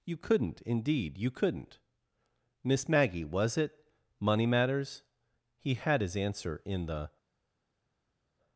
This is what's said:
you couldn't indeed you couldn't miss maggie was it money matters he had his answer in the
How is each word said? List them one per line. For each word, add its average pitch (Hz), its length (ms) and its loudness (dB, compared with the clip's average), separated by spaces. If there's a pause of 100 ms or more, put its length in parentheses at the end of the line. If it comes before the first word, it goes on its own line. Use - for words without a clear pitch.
you 170 140 -6
couldn't 135 440 0
indeed 113 580 -2
you 117 100 -2
couldn't 127 480 -2 (840)
miss 131 260 0
maggie 120 340 2
was 95 320 0
it - 360 -4 (280)
money 107 280 4
matters 131 560 0 (560)
he 110 160 0
had 139 260 0
his 95 160 -2
answer 98 480 -2
in 90 220 -2
the 76 240 -4 (1400)